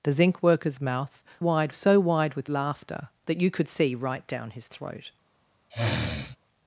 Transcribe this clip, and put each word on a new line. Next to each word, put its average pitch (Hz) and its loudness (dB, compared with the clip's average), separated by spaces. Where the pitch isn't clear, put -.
The 147 2
zinc 175 4
worker's 160 2
mouth 131 -4
wide 156 0
so 202 6
wide 160 2
with 143 -8
laughter 143 -6
that 170 -2
you 180 4
could 165 0
see 135 0
right 131 -6
down 117 -8
his 120 -16
throat. - -14